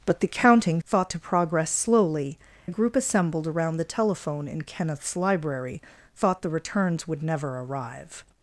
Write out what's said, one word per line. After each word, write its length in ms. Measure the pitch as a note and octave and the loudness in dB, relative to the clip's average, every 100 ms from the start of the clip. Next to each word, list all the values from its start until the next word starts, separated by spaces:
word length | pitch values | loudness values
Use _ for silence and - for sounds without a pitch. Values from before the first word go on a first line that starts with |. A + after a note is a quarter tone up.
But 140 | - - | 0 0
the 80 | F#3+ | 0
counting 540 | - B3 A#3 F3+ E3 | 4 6 6 4 -2
thought 260 | - G3+ F3+ | 0 0 0
to 80 | E3 | -6
progress 540 | - F3+ E3+ E3 D#3+ | 0 0 2 0 0
slowly 640 | - - A3+ F3 D#3 C#3 D3+ - - | -2 4 4 4 0 -4 -8 -20 -16
the 60 | - | -10
group 240 | F3+ A#3 | 0 2
assembled 520 | C4 - G#3 E3+ D#3+ D#3+ | 2 2 2 2 0 -2
around 300 | E3 E3 D#3+ | -2 -2 -2
the 80 | |
telephone 640 | E3 - A3 F3 - D3 C#3+ | -4 0 0 0 -4 -6 -6
in 160 | D#3 | -8
Kenneth's 520 | D3 - E3 D3 - | -10 -4 -4 -4 -6
library 680 | F3+ F#3 F#3+ D3+ C3+ B2+ - - - - | -2 0 2 0 -4 -6 -10 -16 -20 -20
thought 260 | - G3 F#3 | 0 0 2
the 80 | E3+ | -2
returns 580 | D#3 - G3+ F#3 E3 - | -4 -2 0 0 0 -4
would 160 | D#3 | -4
never 360 | D#3+ D#3 C#3 B2+ | -2 -2 -4 -6
arrive. 680 | B2+ C#3 A#2+ C3+ D3+ - - _ | -6 -6 -8 -12 -16 -18 -20 _